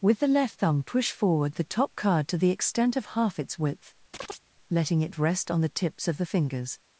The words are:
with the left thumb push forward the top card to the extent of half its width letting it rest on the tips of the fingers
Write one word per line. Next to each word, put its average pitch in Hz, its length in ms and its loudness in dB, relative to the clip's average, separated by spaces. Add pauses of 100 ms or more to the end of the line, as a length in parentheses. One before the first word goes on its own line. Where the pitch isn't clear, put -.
with 214 160 4
the 294 80 2
left 269 360 2
thumb 147 240 2
push - 280 -2
forward 151 420 0
the 170 120 -4
top - 300 -2
card 165 340 0
to 180 80 -2
the 180 140 2
extent 240 460 0
of 240 100 -4
half 226 320 -2
its - 200 -8
width - 360 -4 (760)
letting 165 320 2
it - 160 -4
rest 165 320 0
on 170 100 2
the 160 80 2
tips - 400 -4
of 156 80 -2
the 180 80 -2
fingers 135 560 -2 (220)